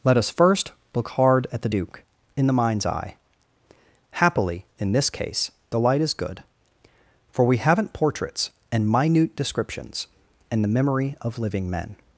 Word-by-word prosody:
Let 130 -2 +5
us 115 - +2
first 185 +3 +4 0.2
look 120 -4 -2
hard 130 -1 +4
at 120 - -6
the 115 - -2
Duke 100 -6 -4 0.3
in 135 -1 +3
the 135 - +3
mind's 115 -4 +1
eye. - - -5 0.9
Happily 95 - +1
in 100 -2 -2
this 140 +3 +4
case - - -3 0.2
the 115 - 0
light 125 +5 +3
is 155 -3 +2
good, 90 +1 -8 0.9
for 125 - +2
we 125 +1 +4
haven't 165 - +2
portraits 155 -2 -1 0.2
and 110 -2 +1
minute 160 +8 +3
descriptions, 140 -3 -5 0.4
and 110 -2 +1
the 105 - 0
memory 135 +4 +1
of 115 +1 -6
living 100 -5 -3
men. 90 +4 -7
120 Hz, 165 wpm, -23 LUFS, 105-140 Hz, 0.9 s, Let